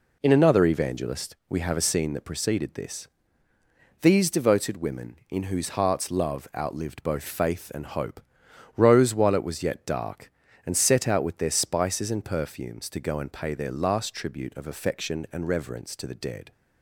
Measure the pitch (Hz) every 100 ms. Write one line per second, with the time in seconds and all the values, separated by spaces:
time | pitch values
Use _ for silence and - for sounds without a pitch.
0 | _ _ 139 139 160 110 85 76 71 62
1 | 62 67 - - _ 90 85 82 - 87
2 | 78 73 - 80 - 107 71 - - -
3 | - _ _ _ _ _ _ _ _ _
4 | 160 196 175 170 117 101 - 98 82 64
5 | 60 58 _ 95 95 92 87 - 95 92
6 | - 90 80 71 - - 76 76 78 -
7 | 82 73 - - 85 87 - 73 73 82
8 | 64 - _ _ _ - - - 117 120
9 | 123 110 104 98 85 82 85 - - 67
10 | 53 50 - _ _ _ - 90 - 131
11 | - 101 78 - 80 - - 87 90 -
12 | 104 110 - 90 73 - 62 57 - -
13 | 80 76 69 - 80 76 69 67 90 107
14 | - - 82 65 64 - 71 71 - -
15 | - 80 78 82 85 87 64 58 - -
16 | 64 62 69 53 - _ _ _